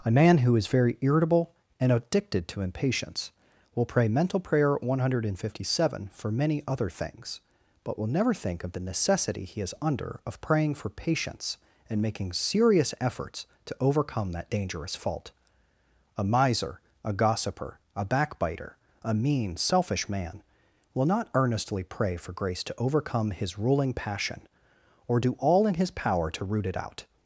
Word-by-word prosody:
A 115 - +1
man 165 +7 +9
who 125 -2 +5
is 110 -3 +3
very 120 +2 +3
irritable 170 +4 +4 0.3
and 130 0 +4
addicted 120 - 0
to 100 - -6
impatience, 100 +7 -2 0.4
will 120 - +2
pray 120 0 +3
MENTAL 170 - +2
PRAYER 145 -5 +3
one 130 +2 -1
hundred 125 -3 +1
fifty 105 -1 -2
seven 150 -12 +1
for 110 - -6
many 150 +5 0
other 130 -6 -2
things, 80 - -8 0.4
but - - -6
will 105 - -2
never 215 - +2
think 90 - -6
of 90 - -7
the 90 - -8
necessity 95 - +1
he 95 +4 -8
is 95 - -4
under 125 -6 -3
of - - -10
praying 155 -2 +2
for - - -7
patience 165 -2 -3 0.3
and 110 -2 -1
making 100 -4 -4
serious 195 - +4
efforts 125 -3 -4 0.2
to - - -8
overcome 135 -7 +1
that 85 0 -8
dangerous 100 -5 -4
fault. - - -6 0.9
A 105 - -1
miser, 120 +3 +2 0.2
a 110 - -2
gossiper, 110 +2 0 0.2
a 100 - -3
backbiter, 135 +8 -2 0.3
a 115 - -1
mean, 110 - 0
selfish 180 - +2
man, 95 -5 -6 0.5
will 130 +1 +2
not 205 +8 +1
earnestly 110 -6 +1
pray 90 -1 -3
for 90 +2 -12
grace 90 -1 -3
to - - -8
overcome 120 -4 0
his 95 +2 -6
ruling 135 +3 +2
passion 100 -4 -5 0.6
or 120 0 +3
do 125 +1 +1
all 180 +9 +5
in 205 - +1
his 185 +1 0
power 85 -3 -1
to - - -6
root 105 +1 -2
it 95 - -3
out. - - -9
120 Hz, 165 wpm, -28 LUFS, 100-150 Hz, 0.9 s, man